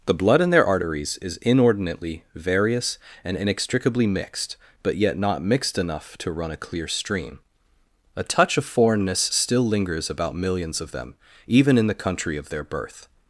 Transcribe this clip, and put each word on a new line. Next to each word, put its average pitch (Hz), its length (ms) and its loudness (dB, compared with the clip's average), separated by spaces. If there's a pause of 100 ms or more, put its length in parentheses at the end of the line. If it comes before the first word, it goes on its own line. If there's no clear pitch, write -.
The - 60 2
blood 104 280 4
in 175 80 2
their 170 160 6
arteries 82 580 0
is 85 220 -8
inordinately 101 800 2 (120)
various 95 640 0 (260)
and 92 120 -4
inextricably 113 720 0
mixed, - 480 -4 (260)
but 92 160 -2
yet 92 200 2
not 95 260 -2
mixed 117 340 0
enough 85 420 -6
to - 120 -6
run 80 200 -6
a 76 60 -8
clear 82 300 -8
stream. - 520 -6 (760)
A - 80 -6
touch - 340 2
of 139 80 0
foreignness 104 540 2 (120)
still 123 340 0
lingers 95 440 -2
about 82 260 -4
millions 90 440 -4
of 80 120 -8
them, 64 240 -10 (300)
even 135 320 6
in 110 80 4
the 104 80 0
country 87 420 -4
of 73 140 -8
their 76 140 -6
birth. - 440 -10 (220)